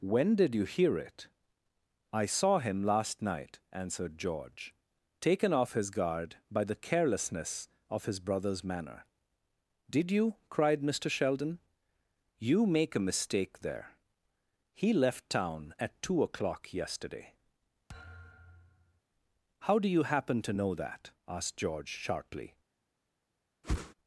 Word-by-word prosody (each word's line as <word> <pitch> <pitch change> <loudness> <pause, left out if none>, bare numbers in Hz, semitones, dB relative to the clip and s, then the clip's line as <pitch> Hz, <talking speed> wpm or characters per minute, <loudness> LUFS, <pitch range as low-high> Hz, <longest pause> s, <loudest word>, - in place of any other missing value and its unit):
"When 115 - +4
did 185 - +5
you 105 - +3
hear 180 - +3
it?" - - -10 0.8
"I 110 -1 +1
saw 195 - +5
him 100 - -1
last 105 +2 +2
night," 95 -9 -4
answered 90 -3 -6
George, - - -6 0.5
taken 190 +6 +4
off 125 -1 +3
his 100 -1 0
guard 85 -3 -2
by 105 -1 +1
the 105 +1 -3
carelessness 165 - 0 0.2
of - - -4
his 105 -4 -2
brother's 95 0 -2
manner. 90 -5 -7 0.9
"Did 175 - +2
you?" 215 +2 +3
cried 150 -1 +4
Mister 145 +2 0
Sheldon. 145 +3 +1 0.8
"You 180 - +5
make 160 -5 +3
a 95 - +1
mistake 95 +1 0
there. - - -8 0.8
He 205 +5 +2
left 130 - +2
town 80 -4 -2
at - - -6
two - - +2
o'clock - - -4
yesterday." - - -7 2.3
"How 200 +3 +5
do 205 -2 +1
you 165 -5 +4
happen 135 -5 +1
to 105 -1 -2
know 100 -2 +1
that?" 80 - -8 0.2
asked - - -4
George 75 -3 -3
sharply. - - -6
110 Hz, 125 wpm, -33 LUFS, -, 2.3 s, did